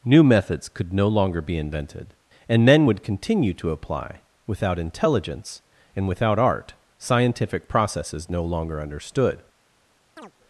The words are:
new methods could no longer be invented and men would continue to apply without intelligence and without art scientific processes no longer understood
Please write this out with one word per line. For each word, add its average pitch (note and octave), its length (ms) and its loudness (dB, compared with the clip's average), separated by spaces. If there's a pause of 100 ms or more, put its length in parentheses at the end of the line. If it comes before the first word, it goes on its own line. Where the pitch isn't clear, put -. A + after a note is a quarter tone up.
new D3 200 8
methods G#2 440 4
could - 240 -8
no G2 160 2
longer F#2+ 340 0
be E2 160 -4
invented D2+ 580 -8 (340)
and A#2 160 4
men D3 220 8
would A2 180 2
continue A2 540 -2
to E2+ 160 -4
apply - 500 -8 (240)
without F#2+ 340 -4
intelligence E2+ 840 -4 (320)
and G2 120 -2
without G#2 300 0
art A2 380 -2 (240)
scientific A#2+ 680 -2
processes E2+ 640 -4
no F2 160 -4
longer E2 340 -6
understood D2+ 640 -4 (1080)